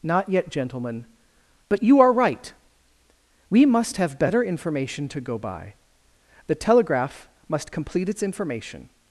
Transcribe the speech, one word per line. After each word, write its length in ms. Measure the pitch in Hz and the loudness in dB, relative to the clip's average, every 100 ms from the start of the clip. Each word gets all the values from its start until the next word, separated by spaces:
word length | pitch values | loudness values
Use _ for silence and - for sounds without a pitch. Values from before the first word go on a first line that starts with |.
"Not 260 | 160 175 202 | 0 -2 0
yet, 200 | 185 - | -2 -2
gentlemen; 560 | 147 123 131 120 113 120 _ _ _ _ _ _ | -6 -6 -6 -8 -10 -14 _ _ _ _ _ _
but 160 | 208 | 0
you 160 | 226 277 | 6 8
are 140 | 254 | 8
right! 400 | 240 233 117 - - _ _ _ _ _ _ _ _ _ | 6 2 0 -10 -20 _ _ _ _ _ _ _ _ _
we 160 | 214 | 4
must 300 | 285 233 233 | 6 4 0
have 240 | - 175 135 | -2 -4 0
better 240 | 139 220 | 0 2
information 640 | 220 170 170 147 135 - 143 | -2 -4 -4 -4 -4 -6 -8
to 140 | 143 | -8
go 180 | 127 113 | -8 -8
by. 340 | 107 90 90 - _ _ _ _ _ _ - | -8 -10 -14 -20 _ _ _ _ _ _ -6
The 80 | |
telegraph 760 | 151 - 240 196 135 131 - - _ _ | -4 4 4 4 -2 -2 -8 -20 _ _
must 240 | 147 - | -8 -6
complete 380 | - 147 180 185 | -8 -4 -4 -4
its 120 | 208 | -4
information." 680 | 196 185 175 117 - 73 - _ _ | -6 -6 -6 -8 -10 -18 -20 _ _